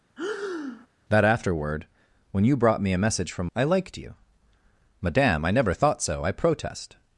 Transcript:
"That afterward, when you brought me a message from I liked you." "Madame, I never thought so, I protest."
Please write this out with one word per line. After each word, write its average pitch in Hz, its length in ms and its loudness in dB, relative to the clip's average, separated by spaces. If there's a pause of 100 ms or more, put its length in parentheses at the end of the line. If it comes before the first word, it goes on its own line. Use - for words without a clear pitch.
(1080)
"That 214 140 4
afterward, 78 600 -2 (460)
when 98 120 2
you 135 140 4
brought 113 240 4
me 95 100 0
a 90 60 2
message 98 340 -2
from 90 220 -6
I 120 100 0
liked 180 340 -2
you." - 160 -14 (880)
"Madame, 85 420 2
I 90 80 2
never 110 220 2
thought - 280 0
so, 71 220 -2
I 92 80 0
protest." - 640 -4 (220)